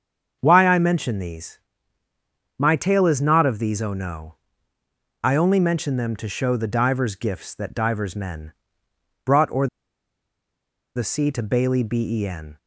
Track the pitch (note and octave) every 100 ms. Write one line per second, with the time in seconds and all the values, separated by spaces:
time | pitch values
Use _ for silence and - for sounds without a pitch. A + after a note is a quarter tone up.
0 | _ _ _ _ C#3+ F3+ F#3 F3+ F3 F3
1 | - G2+ F2 E2 - - _ _ _ _
2 | _ _ _ _ _ - D3 D#3+ F#3 G3
3 | F3+ C#3 C#3+ D#3+ C#3+ G#2+ A2 G#2 G#2+ G2
4 | F#2+ E2 D#2 - _ _ _ _ _ _
5 | _ _ A#2+ C#3+ F3+ G3 F3 E3+ - B2+
6 | A#2 A2 A2 - B2+ B2 A2 A#2 B2 C3
7 | B2 G2 A2+ F2+ - - G#2 - A2+ G#2+
8 | G2+ G2+ F#2+ D#2+ D#2 _ _ _ _ _
9 | _ _ - C#3 D#3 C3+ C#3 _ _ _
10 | _ _ _ _ _ _ _ _ _ B2
11 | A2+ - D3 C#3+ G#2+ B2 B2+ B2+ A2 A#2
12 | G2+ A2+ G2+ E2+ D#2 D2